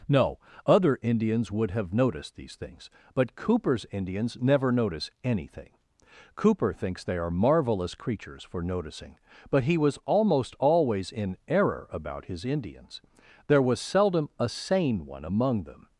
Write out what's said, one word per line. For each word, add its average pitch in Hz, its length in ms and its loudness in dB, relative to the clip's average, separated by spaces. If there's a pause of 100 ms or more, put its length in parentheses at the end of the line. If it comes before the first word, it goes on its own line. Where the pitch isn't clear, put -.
No, 127 320 2 (260)
other 160 380 4
Indians 110 480 0
would 107 220 -2
have 95 200 -4
noticed 113 440 0
these - 200 -16
things, 80 340 -16 (240)
but 127 200 0
Cooper's 175 560 0
Indians 98 500 -4
never 131 300 2
notice 110 400 0 (140)
anything. 87 460 -4 (640)
Cooper 185 380 2
thinks 90 320 -6
they 92 120 -4
are 85 140 -2
marvelous 113 640 0
creatures 82 480 -8
for 90 200 -8
noticing, 87 560 -8 (320)
but 135 140 2
he 170 120 2
was 147 280 2
almost 165 540 2
always 131 540 2
in 98 240 -4 (120)
error 139 440 0
about 73 340 -8
his 90 180 -8
Indians. 113 580 -6 (460)
There 143 140 6
was 123 180 2
seldom 180 480 2 (100)
a 120 100 0
sane 131 580 0
one 69 180 -12
among 107 400 0
them. - 240 -18 (120)